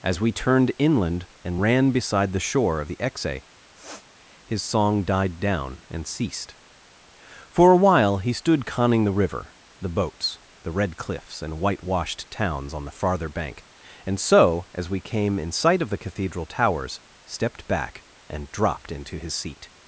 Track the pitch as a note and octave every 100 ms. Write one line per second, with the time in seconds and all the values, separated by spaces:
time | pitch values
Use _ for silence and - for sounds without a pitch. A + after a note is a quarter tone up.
0 | F#2+ F2+ A#2 - - C3 B2+ - D3+ C#3
1 | E2+ F2 - - F2 F2+ G#2+ B2+ C3+ B2
2 | - G2+ G2 F#2 - C#3 G#2+ D#2+ D2+ -
3 | A#2+ - D#2+ C2 - - - - - -
4 | - - - - - A2 - A2 G#2 G#2
5 | F#2 F#2+ F#2+ E2 G2 F2 C2+ C2 - E2
6 | D2 - A2+ - - - - - - -
7 | - - - - - - F3+ F3+ G3 E3+
8 | G#2 G2 G#2+ A#2+ - D#3 B2 - A#2+ A#2
9 | G#2+ F#2+ F#2 A#1+ G1+ - - - F2+ F2
10 | E2 - - - - - F2 E2+ G2+ E2
11 | - E2 - - D2+ D#2+ F#2+ G2+ F2+ F#2
12 | E2+ - - - G2+ D2 C#2 D2+ C#2+ -
13 | F#2+ F2+ D#2+ F2 D2+ - - - - -
14 | - F#2+ - G3+ G2+ E2+ F2 - F2 F#2+
15 | - A2 G#2 G2 D#2+ - D#3+ F#3 B2 G2+
16 | F#2+ - F#2+ F2 D#2+ - A#2 D#2 B1+ -
17 | - - - - A#2 - - F#2 B1 -
18 | - - - D2+ C#2+ - G#2 C#2 - D2
19 | C#2+ E2 D#2+ - E2 C#2 - -